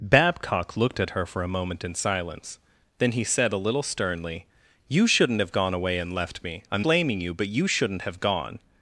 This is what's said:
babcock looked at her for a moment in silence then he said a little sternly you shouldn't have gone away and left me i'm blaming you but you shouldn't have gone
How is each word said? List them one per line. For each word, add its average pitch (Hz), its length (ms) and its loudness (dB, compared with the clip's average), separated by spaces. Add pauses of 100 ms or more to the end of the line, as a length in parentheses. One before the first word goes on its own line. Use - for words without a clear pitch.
babcock 131 720 4
looked 110 240 2
at 95 120 0
her 90 160 -2
for 92 160 -6
a 90 100 -4
moment 90 300 -4
in 87 100 -8
silence 90 640 -4 (400)
then 123 140 2
he 117 120 -2
said 113 300 2
a 104 40 -2
little 113 260 0
sternly 85 640 -4 (400)
you 175 180 4
shouldn't 127 340 4
have 98 120 0
gone 92 240 2
away 90 240 0
and 87 120 -4
left 90 320 -6
me 82 280 -10
i'm 101 140 0
blaming 160 380 2
you 87 120 -4
but 98 160 -2
you 135 180 0
shouldn't 98 360 0
have 92 180 -6
gone 82 380 -2 (240)